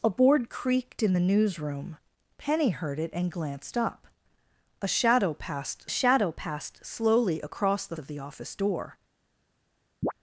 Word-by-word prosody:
A 225 - +5
board 255 +4 +5
creaked 255 -2 -1
in 200 -3 +4
the 180 - +3
newsroom. 175 -6 +1 0.4
Penny 300 -2 +2
heard 155 -5 -3
it 165 0 -3
and 175 +1 -1
glanced 145 - -6
up. 235 -1 -2 0.7
A 195 - -1
shadow 230 -5 +4
passed 140 -1 -6
shadow 250 -8 +4
passed 150 -1 -8
slowly 220 -7 +2
across 195 +6 -1
the 165 - -7
of 145 - -10
the 145 -2 -8
office 140 +2 -9
door. 195 -3 -2
190 Hz, 140 wpm, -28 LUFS, 155-235 Hz, 0.7 s, A